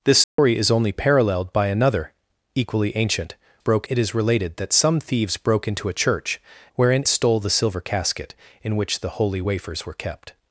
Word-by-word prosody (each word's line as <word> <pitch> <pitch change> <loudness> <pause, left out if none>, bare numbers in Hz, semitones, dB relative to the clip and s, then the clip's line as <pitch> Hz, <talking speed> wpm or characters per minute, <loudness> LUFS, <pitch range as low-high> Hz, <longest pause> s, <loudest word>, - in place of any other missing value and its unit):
This 135 -1 +6
story 130 -7 +5
is 110 0 +3
only 115 -2 +2
paralleled 100 -8 +1
by 105 -1 +2
another, 105 -3 0 0.4
equally 110 -4 -2
ancient, 110 -3 -1 0.2
broke 110 -2 0
it 130 - -2
is 115 -4 0
related 110 -7 0
that 95 -1 -7
some 155 0 +5
thieves 110 -9 -2
broke 110 -2 0
into 105 -3 -4
a - - -5
church, - - -1 0.3
wherein 125 +2 +3
stole 115 -3 +3
the 100 - -4
silver 100 -6 +1
casket - - -3 0.3
in 110 -1 -3
which 105 -3 -2
the - - -8
holy 95 -4 -1
wafers 100 -1 -5
were - - -11
kept. - - -10
110 Hz, 185 wpm, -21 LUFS, 100-120 Hz, 0.4 s, This